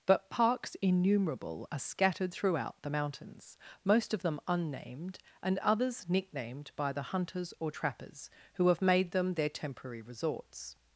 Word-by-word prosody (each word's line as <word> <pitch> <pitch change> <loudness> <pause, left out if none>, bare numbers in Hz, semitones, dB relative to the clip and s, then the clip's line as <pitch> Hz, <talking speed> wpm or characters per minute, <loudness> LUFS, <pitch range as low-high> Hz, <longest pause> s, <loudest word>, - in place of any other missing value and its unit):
But 190 0 +5
parks 240 +1 +2
innumerable 185 - +2
are 145 - -3
scattered 185 +4 +1
throughout 185 -5 -1
the 145 - -6
mountains, 145 -1 -5 0.3
most 220 +3 +4
of 210 - 0
them 160 -4 -1
unnamed, 170 0 -3 0.2
and 190 +1 +1
others 235 -1 +1
nicknamed 145 -8 -3
by 140 -1 -1
the 140 0 -4
hunters 180 +2 -3
or 160 -1 -2
trappers 150 - -5 0.3
who 180 - +4
have 175 0 +4
made 185 -1 +4
them 185 -1 +1
their 150 -2 +1
temporary 130 -6 -8
resorts. 120 0 -6
180 Hz, 150 wpm, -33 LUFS, 145-190 Hz, 0.3 s, But